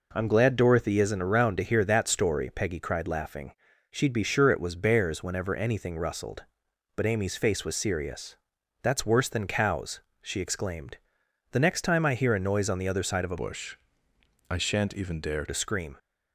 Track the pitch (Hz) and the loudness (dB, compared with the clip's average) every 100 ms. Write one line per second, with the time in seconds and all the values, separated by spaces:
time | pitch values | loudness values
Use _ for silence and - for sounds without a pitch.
0 | _ - 110 107 131 120 123 120 107 101 | _ -4 2 6 6 6 6 6 4 2
1 | 101 101 90 113 120 92 87 113 95 110 | 2 2 2 2 2 0 0 2 4 2
2 | - - 92 73 64 - 95 85 - 85 | 2 0 2 2 -2 -4 -6 -4 -4 -4
3 | 87 80 76 76 67 - _ _ _ - | -2 -4 -6 -10 -14 -16 _ _ _ -2
4 | 147 120 98 - 139 104 87 87 110 113 | 0 0 0 4 4 4 -2 -2 2 2
5 | 87 78 90 92 92 87 113 107 90 82 | 2 -2 -4 -4 -2 -2 -2 -2 -4 -4
6 | 82 - 53 50 - _ _ _ _ - | -4 -6 -10 -12 -18 _ _ _ _ -2
7 | 104 113 95 - 117 95 82 - 110 78 | 0 0 -2 0 0 0 -4 -4 -2 -2
8 | 71 58 - - _ _ _ _ 117 135 | -4 -10 -16 -20 _ _ _ _ -2 -2
9 | 107 117 - 117 98 - 104 80 - - | 4 4 4 -4 -4 0 0 0 -6 -14
10 | _ _ - 104 87 - 101 85 67 - | _ _ -8 -6 -4 -4 -4 -6 -12 -18
11 | _ _ _ _ _ 123 160 - - 165 | _ _ _ _ _ 2 2 2 0 2
12 | 156 120 127 104 95 104 101 92 92 95 | 2 2 2 2 2 0 0 -2 -2 -2
13 | 90 95 90 92 - - - - _ _ | -2 -2 -2 -6 -6 -8 -14 -16 _ _
14 | _ _ _ _ _ 87 - 107 101 98 | _ _ _ _ _ -4 0 0 0 -2
15 | 90 82 78 76 71 - - 101 78 67 | -4 -4 -2 -4 -4 -6 -4 -4 -6 -16
16 | _ _ _ | _ _ _